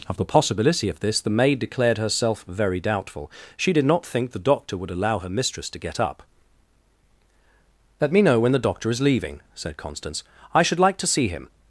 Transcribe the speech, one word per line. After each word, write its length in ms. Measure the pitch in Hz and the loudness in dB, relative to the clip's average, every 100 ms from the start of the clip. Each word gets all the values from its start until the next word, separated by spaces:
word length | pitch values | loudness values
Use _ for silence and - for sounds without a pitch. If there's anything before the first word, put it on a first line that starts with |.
| - | -8
Of 100 | - | -6
the 80 | |
possibility 640 | 92 151 - 104 123 175 101 | 2 2 2 2 2 2 -2
of 100 | - | -2
this, 220 | 104 107 | -2 -2
the 80 | 110 | -2
maid 300 | 107 135 135 | 2 2 2
declared 380 | 107 - 120 107 | -4 0 2 2
herself 460 | 107 - 113 107 - | -2 0 -2 -2 -8
very 320 | 90 101 92 | -2 -2 0
doubtful; 520 | 104 104 - - 73 - - | -2 -2 -4 -12 -14 -16 -20
she 180 | - - | -4 0
did 120 | 156 | 2
not 180 | 135 170 | 4 2
think 280 | - 123 123 | 0 -4 -4
the 80 | - | -4
doctor 360 | 107 143 - | 0 0 0
would 140 | 92 90 | -8 -6
allow 300 | 90 104 104 | -4 -2 -2
her 100 | 92 | -4
mistress 400 | 101 127 - - | -4 -4 -6 -12
to 100 | 80 | -10
get 200 | 85 - | -8 -4
up. 240 | 98 - - _ _ _ _ _ _ _ _ _ _ _ _ _ _ _ _ _ | -4 -4 -20 _ _ _ _ _ _ _ _ _ _ _ _ _ _ _ _ _
"Let 120 | 147 | 2
me 120 | 185 | 4
know 160 | 190 117 | 6 6
when 120 | 120 | 4
the 140 | 135 | 2
doctor 240 | 110 90 113 | 0 0 -2
is 100 | 120 | 2
leaving," 420 | 139 120 80 71 _ | 2 2 -2 -10 _
said 240 | - - 71 | -10 -10 -8
Constance. 460 | 78 73 78 73 - _ - | -10 -10 -10 -10 -14 _ 0
"I 80 | 156 | 2
should 160 | 175 170 | 2 4
like 180 | 185 190 | 2 2
to 100 | 180 | -2
see 200 | - 110 | 0 0
him." 240 | 80 65 _ _ | -4 -12 _ _